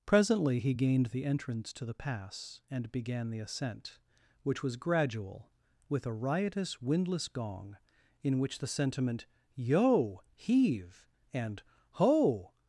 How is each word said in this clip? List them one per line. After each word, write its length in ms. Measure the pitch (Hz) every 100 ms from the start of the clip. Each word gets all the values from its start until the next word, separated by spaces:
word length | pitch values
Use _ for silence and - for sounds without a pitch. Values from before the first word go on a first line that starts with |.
Presently 540 | - 208 208 214 147 123
he 140 | 127
gained 340 | 123 131 131 120
the 180 | 127
entrance 480 | 139 143 - 113 107
to 120 | - 117
the 80 |
pass 680 | - 143 113 95 - - - _
and 200 | 131 113
began 400 | 127 117 123 113
the 100 | 113
ascent, 580 | 107 - 135 104 - - _ _ _ _
which 200 | 139 127
was 140 | 139 123
gradual, 760 | 170 170 143 110 95 101 - _ _ _ _
with 180 | 139 127
a 60 |
riotous 720 | 110 131 165 202 196 185 -
windlass 460 | 120 160 180 175 -
gong, 480 | - 110 92 98 98 _ _ _ _
in 180 | 143 131
which 180 | 135 -
the 80 | 135
sentiment, 600 | - 139 131 127 117 - _ _
yo! 680 | - 120 156 254 226 110 92 _
heave! 760 | _ - 262 247 113 87 - _ _ _
and 300 | 131 113 101 _ _ _
ho! 600 | - 208 311 214 107 92 _